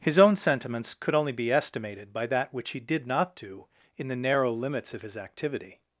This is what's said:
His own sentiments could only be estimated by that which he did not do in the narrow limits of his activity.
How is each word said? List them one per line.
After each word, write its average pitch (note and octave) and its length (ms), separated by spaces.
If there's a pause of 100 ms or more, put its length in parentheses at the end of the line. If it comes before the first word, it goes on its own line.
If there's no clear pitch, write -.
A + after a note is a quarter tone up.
His D#3 160
own G3+ 180
sentiments A#2+ 600
could - 180
only D3+ 180
be A#2 220
estimated G#2 580
by A2+ 140
that B2+ 260
which B2 200
he C3+ 80
did B2+ 260
not D3 300
do G2 320 (300)
in C#3+ 100
the C3 80
narrow C3 360
limits A#2+ 440
of A2 80
his G#2 120
activity. G#2 640 (200)